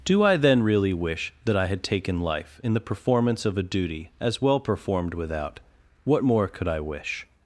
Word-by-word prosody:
Do 200 +2 +5
I 200 -2 +7
then 140 -7 +6
really 100 -3 +3
wish 85 -2 -3
that 110 - +2
I 95 -1 +2
had 95 0 -4
taken 95 -3 -2
life 80 -3 -4
in 115 -3 0
the 115 - +2
performance 120 +2 0
of 105 -2 -1
a 100 - +1
duty 90 -4 -4
as 120 0 -2
well 135 +1 +4
performed 95 -6 -2
without? 80 -2 -6 0.4
What 145 +2 +3
more 115 -6 +4
could 95 - -7
I 80 -2 -1
wish? 75 -1 -6
100 Hz, 200 wpm, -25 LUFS, 85-120 Hz, 0.4 s, I